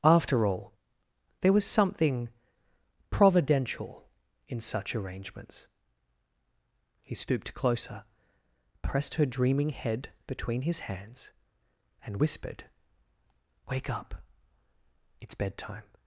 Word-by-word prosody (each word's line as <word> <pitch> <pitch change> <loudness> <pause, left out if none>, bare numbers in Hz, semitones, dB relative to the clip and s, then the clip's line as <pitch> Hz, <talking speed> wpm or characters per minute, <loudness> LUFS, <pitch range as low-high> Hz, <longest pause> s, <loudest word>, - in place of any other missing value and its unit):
After 155 -7 +6
all, 95 -3 -2 0.7
there 190 +1 +6
was 205 0 +5
something 160 - +3 0.8
Providential 155 - +3 0.4
in 120 - -6
such 110 -1 0
arrangements. 95 -3 -8 1.4
He - - -7
stooped - - 0
closer, 120 -2 -1 0.8
pressed 140 +1 0
her 155 - +4
dreaming 135 +3 +1
head 120 -2 -4
between 125 -2 -4
his 165 +4 -1
hands, 100 - -10 0.7
and 100 - -6
whispered: 150 0 -1 1.0
"Wake - - -3
up; - - -7 1.0
it's - - -7
bedtime." - - -6
130 Hz, 95 wpm, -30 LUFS, 115-155 Hz, 1.4 s, After